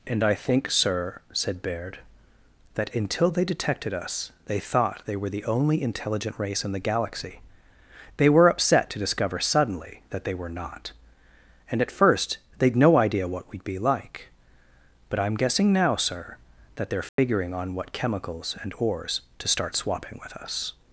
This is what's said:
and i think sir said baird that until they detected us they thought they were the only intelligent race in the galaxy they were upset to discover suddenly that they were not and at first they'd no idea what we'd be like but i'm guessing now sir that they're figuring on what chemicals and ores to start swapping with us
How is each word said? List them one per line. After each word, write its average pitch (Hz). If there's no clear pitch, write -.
and 110
i 104
think -
sir 90
said 95
baird 90
that 107
until 120
they 175
detected 147
us -
they 101
thought 110
they 104
were 101
the 101
only 143
intelligent 107
race 101
in 101
the 98
galaxy 107
they 147
were 170
upset -
to -
discover 92
suddenly 113
that -
they 98
were 90
not 85
and 120
at 120
first -
they'd 127
no 147
idea 101
what 90
we'd 92
be 95
like 113
but 101
i'm 104
guessing 160
now 180
sir -
that 98
they're 95
figuring 104
on 90
what -
chemicals 92
and 98
ores 98
to -
start -
swapping -
with -
us -